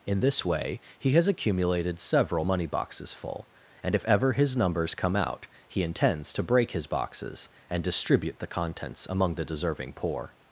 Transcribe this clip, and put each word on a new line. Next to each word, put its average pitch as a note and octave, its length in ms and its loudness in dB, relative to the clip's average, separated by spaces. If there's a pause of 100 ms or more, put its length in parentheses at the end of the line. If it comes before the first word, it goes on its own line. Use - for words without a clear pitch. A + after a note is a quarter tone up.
In G2+ 160 2
this C3 260 2
way D#2 340 0 (180)
he C3+ 140 2
has E3 160 6
accumulated F2+ 720 2
several F2 440 2
money F#2 240 2
boxes - 480 -6
full, - 340 -10 (340)
and F2+ 120 0
if G2+ 120 0
ever A2+ 260 4
his C3+ 240 2
numbers E2+ 380 2
come F#2 220 0
out D2 300 -2 (220)
he G2+ 140 -2
intends E2+ 520 0
to - 80 -2
break A#2+ 300 2
his D2+ 140 -4
boxes - 640 -6 (200)
and F2 160 -2
distribute E2+ 560 0
the F2 60 -6
contents D#2+ 640 -6
among F#2 240 0
the D#2+ 100 -4
deserving D2 500 -4
poor. C#2 400 -6 (180)